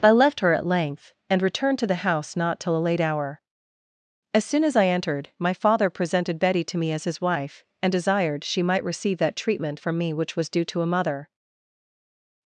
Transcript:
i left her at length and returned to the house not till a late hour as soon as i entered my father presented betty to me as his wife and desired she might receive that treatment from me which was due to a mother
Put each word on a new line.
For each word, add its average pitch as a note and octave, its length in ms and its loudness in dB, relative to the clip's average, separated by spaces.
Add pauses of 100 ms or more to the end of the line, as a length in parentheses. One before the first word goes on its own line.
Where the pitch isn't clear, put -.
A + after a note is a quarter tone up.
i G#3+ 60 8
left B3+ 300 4
her F3+ 120 4
at D#3 140 0
length E3 480 -2 (160)
and F#3 140 2
returned C4+ 360 0
to A3+ 80 0
the F3+ 140 -2
house E3 340 -2
not E3+ 240 -2
till E3+ 160 0
a E3 120 0
late E3+ 140 0
hour D3+ 400 -2 (920)
as G#3+ 120 2
soon D4 180 0
as D#4 120 0
i G3+ 120 6
entered F3 500 -2
my F3+ 160 0
father G#3+ 380 2
presented F3 480 -2
betty F#3 240 2
to - 140 -6
me D#3+ 140 -2
as D#3 120 -4
his E3+ 180 -4
wife D#3+ 420 -4 (200)
and F#3 80 2
desired F3+ 520 0
she - 200 -2
might F3+ 200 0
receive F#3 360 -2
that D#3+ 160 0
treatment D#3 440 -4
from E3 200 -2
me E3+ 160 -2
which D#3+ 240 -4
was D#3+ 100 -2
due E3+ 160 0
to E3+ 180 -4
a E3 40 0
mother E3+ 440 -2 (1200)